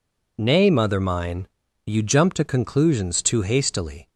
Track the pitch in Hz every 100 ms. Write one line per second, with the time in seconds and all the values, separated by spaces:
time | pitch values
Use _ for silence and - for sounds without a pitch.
0 | _ _ _ - 110 165 202 139 107 98
1 | 95 87 87 87 95 _ _ _ - 107
2 | 107 139 180 - 151 127 113 139 165 127
3 | 92 85 - 117 95 127 139 - 80 76
4 | -